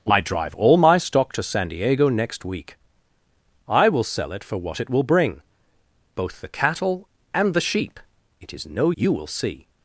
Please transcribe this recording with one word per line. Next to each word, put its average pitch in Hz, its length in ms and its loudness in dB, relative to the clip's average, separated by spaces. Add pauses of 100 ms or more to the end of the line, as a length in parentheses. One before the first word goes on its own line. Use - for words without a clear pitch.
I 101 120 6
drive 82 340 -4
all 113 220 6
my 170 200 6
stock - 360 0
to - 100 -4
San 92 260 -2
Diego 127 400 0
next 113 340 -4
week. 90 340 -10 (880)
I 135 200 4
will 147 160 2
sell 76 280 -4
it 101 120 -10
for - 140 -8
what 87 220 -6
it - 100 -6
will 131 140 2
bring, 131 380 0 (760)
both 92 260 -6
the - 60 -14
cattle 180 600 -2 (260)
and 190 200 0
the 170 80 2
sheep. - 380 -4 (420)
It - 120 -14
is 71 120 -12
no. 101 300 0
You 170 180 0
will 78 140 -4
see." 78 400 -8 (180)